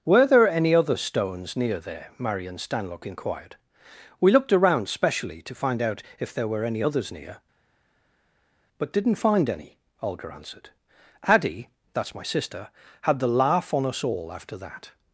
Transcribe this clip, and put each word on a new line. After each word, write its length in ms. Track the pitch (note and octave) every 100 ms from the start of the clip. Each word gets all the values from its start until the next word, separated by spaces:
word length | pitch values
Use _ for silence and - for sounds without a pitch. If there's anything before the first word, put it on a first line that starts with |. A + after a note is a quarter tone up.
"Were 220 | - G#3
there 220 | C4+ B3+ G#3+
any 260 | E3 E3
other 240 | E3 D3+ B2+
stones 580 | - A#2+ G2 F2+ F2+
near 240 | B2+ B2 F#2
there?" 300 | D#2+ D#2+ - -
Marion 400 | A#2+ G2 F2+ F2+
Stanlock 480 | - A#2+ F#2+ F2
inquired. 520 | G2+ F2+ G#2 D#2 - - _ _ - - - _
"We 120 | F#3
looked 200 | B3+ C4+
around 380 | F#3+ F#3 D3 G2
specially 540 | - E3+ - F#2+ E2
to 180 | - B2+
find 180 | C3+ A#2
out 220 | A#2 G#2 - -
if 140 | B2
there 140 | - A2
were 180 | A2
any 160 | A#2 A2
others 320 | C#3+ C#3+ G2+
near, 300 | E2 - - _ _ _ _ _ _ _ _ _ _ _ _ _ _
but 160 | D3
didn't 260 | G3+ A3 G#3+
find 300 | A3+ G#3 B2
any," 300 | E2 - _ _ _
Olga 320 | G#2+ F2+ E2
answered. 380 | D2+ D2+ - - _ _ _ _ _
"Addie 440 | - G#3 A#2+ E2+ A#2+ _ _
that's 220 | B2 -
my 100 | G#2
sister 460 | - D#3 - F#2 G2+ _ - _
had 180 | - C#3+
the 80 | B2
laugh 460 | A#2+ C3+ F3 -
on 100 | C#3+
us 180 | C3+ -
all 300 | C3+ F#2+ E2
after 240 | F2 - G2
that." 360 | F#2 - - _ _